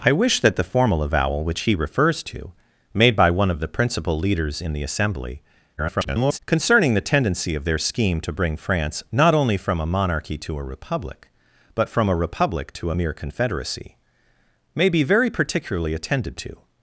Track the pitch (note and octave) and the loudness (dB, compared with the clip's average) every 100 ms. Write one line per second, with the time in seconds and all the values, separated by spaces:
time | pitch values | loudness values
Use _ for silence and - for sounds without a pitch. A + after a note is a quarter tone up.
0 | C3 D3+ A#3+ - A2+ - F2 B2+ B2 E2 | 2 2 2 4 2 2 0 2 4 2
1 | D2 C#2+ C#2 D2 D#2+ E2 - F#2 D2 - | 2 2 2 0 -2 -2 0 0 0 2
2 | D#3 D3+ - - - - _ _ _ F#2+ | 0 0 -8 -12 -14 -18 _ _ _ 4
3 | B2 G2+ F2 F2+ G2 D#2+ D#2 - A#2+ - | 4 6 4 4 2 0 -4 -2 -2 -2
4 | E2 D#2 F#2+ F2+ D#2 C#2+ F2 D2 C#2+ - | -2 -2 0 0 -2 -4 -4 -4 -4 -2
5 | G#2 D#2+ B1 B1+ _ _ _ - E2 - | -2 -2 -8 -12 _ _ _ -6 -4 -2
6 | E2 C#2 C3 - - E3 - A#3 D#3 G#2 | -2 0 0 -2 -2 -2 4 4 4 2
7 | - C#3+ A#2 F2 - D2+ D2 D#2+ - - | 2 0 2 -2 -2 -2 0 0 -2 0
8 | G#2 D#2+ E2 D#2+ F2 D2+ - F#2 D2+ - | 0 0 -4 -2 -2 -2 -2 -2 -2 -6
9 | - A2 E3 D#3 C3 G2 - E2+ D#2+ F#2+ | -4 2 4 4 2 0 0 -2 0 0
10 | F#2+ D#2+ - D2 - D2+ C2+ C2 - E3 | 0 -2 -4 -8 -6 -8 -8 -12 -6 -6
11 | D2 - - _ _ _ _ - A2 - | -6 -14 -20 _ _ _ _ -2 0 2
12 | G#2 E2+ E2+ - C#3+ D#2+ C2+ - E2+ E2+ | 2 2 0 0 -2 -2 -8 -6 -4 0
13 | E2 - D2 - B2 C#2+ - - - _ | -2 -4 -8 -4 -4 -2 -6 -10 -12 _
14 | _ _ _ _ _ _ _ - F#3 E3 | _ _ _ _ _ _ _ 0 2 2
15 | C#3 G#3 B3 - D3 - - F#2 D#2+ D#2 | 4 2 2 0 -2 -2 -2 -2 0 -2
16 | - C#3 F2+ - - - _ _ | -2 -2 -2 -8 -12 -14 _ _